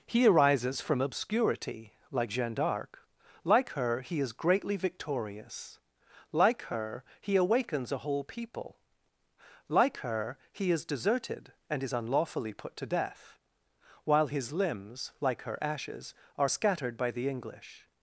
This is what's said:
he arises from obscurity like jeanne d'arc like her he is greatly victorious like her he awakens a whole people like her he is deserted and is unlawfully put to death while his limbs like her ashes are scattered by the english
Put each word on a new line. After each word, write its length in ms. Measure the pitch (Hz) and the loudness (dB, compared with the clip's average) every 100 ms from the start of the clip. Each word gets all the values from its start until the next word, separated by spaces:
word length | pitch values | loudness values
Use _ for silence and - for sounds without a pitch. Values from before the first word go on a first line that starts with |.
he 220 | - 233 247 | 0 6 8
arises 540 | 170 143 135 123 135 | 8 8 6 0 -4
from 200 | - 131 | 0 0
obscurity 920 | 135 - - 220 202 113 - 113 110 _ _ | 0 -2 -2 0 2 0 -6 -10 -14 _ _
like 180 | 131 117 | -4 -2
jeanne 260 | 113 117 | -2 -2
d'arc 440 | 113 160 107 - - _ _ _ - | 0 0 -2 -6 -16 _ _ _ -10
like 260 | 165 226 262 | 2 4 4
her 300 | 151 123 120 | -2 0 0
he 180 | 131 160 | -2 -2
is 140 | 131 | -2
greatly 420 | - 160 196 202 | 0 2 2 2
victorious 1040 | 196 180 - - 135 107 104 - - - - _ _ _ - _ | -2 -2 -4 -4 -4 -4 -8 -12 -14 -14 -20 _ _ _ -20 _
like 320 | 156 196 240 | 4 4 2
her 400 | - 117 110 117 _ - | -4 -4 -4 -8 _ -10
he 160 | - | 2
awakens 560 | 190 180 240 254 143 123 | 4 4 2 2 -4 -2
a 80 | 131 | -4
whole 240 | 151 143 | -2 -4
people 560 | 139 - 233 - - - _ _ _ _ _ _ - - _ | -4 -10 -8 -8 -10 -14 _ _ _ _ _ _ -20 -20 _
like 280 | 160 269 - | 2 2 0
her 420 | 131 113 110 139 _ | -4 -2 -4 -8 _
he 200 | - 190 | -4 0
is 160 | 165 - | 0 -2
deserted 680 | 135 156 240 - 82 - _ _ | -2 0 0 -2 -8 -10 _ _
and 140 | 143 | -4
is 100 | 131 | -2
unlawfully 600 | 120 113 139 165 151 110 | -2 0 0 0 -4 -6
put 220 | 107 - - | -8 -12 -10
to 100 | 120 | -4
death 500 | 175 110 - - - _ _ _ _ _ - | -2 -2 -8 -20 -20 _ _ _ _ _ -10
while 220 | - 151 | 2 4
his 260 | 147 143 117 | 4 -2 -4
limbs 600 | 156 190 107 101 127 - _ | -2 -2 -2 -8 -12 -12 _
like 220 | 139 120 | -2 -2
her 200 | - 110 | -6 -4
ashes 520 | 151 151 - - 127 - _ | -4 -4 -8 -10 -12 -18 _
are 140 | - 139 | -2 -2
scattered 500 | - 208 180 127 117 | 2 2 2 -4 -2
by 140 | 123 | -2
the 160 | 117 131 | 0 -2
english 640 | 131 110 101 - - _ _ | -2 -8 -12 -18 -20 _ _